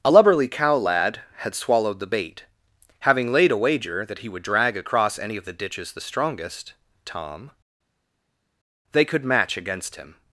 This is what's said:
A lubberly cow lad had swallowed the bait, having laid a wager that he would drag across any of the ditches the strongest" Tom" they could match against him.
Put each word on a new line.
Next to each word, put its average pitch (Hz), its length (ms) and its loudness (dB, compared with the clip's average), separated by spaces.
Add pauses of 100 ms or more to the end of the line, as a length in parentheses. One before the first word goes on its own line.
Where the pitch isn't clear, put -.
A 135 80 4
lubberly 180 380 8
cow 151 300 0
lad 90 460 0 (160)
had - 180 -8
swallowed 107 420 0
the 98 80 -6
bait, 95 380 -6 (560)
having 127 320 2
laid 165 180 4
a 113 60 2
wager 104 500 -2
that 101 120 -10
he 113 100 -12
would 92 140 -10
drag 107 340 0
across 107 420 0
any 107 180 -8
of 95 80 -12
the 92 80 -10
ditches 90 380 -10
the - 100 -14
strongest" 120 720 -6 (300)
Tom" 82 460 -12 (1400)
they 151 120 4
could 151 200 -2
match 127 320 2
against 95 400 -8
him. 76 220 -18 (180)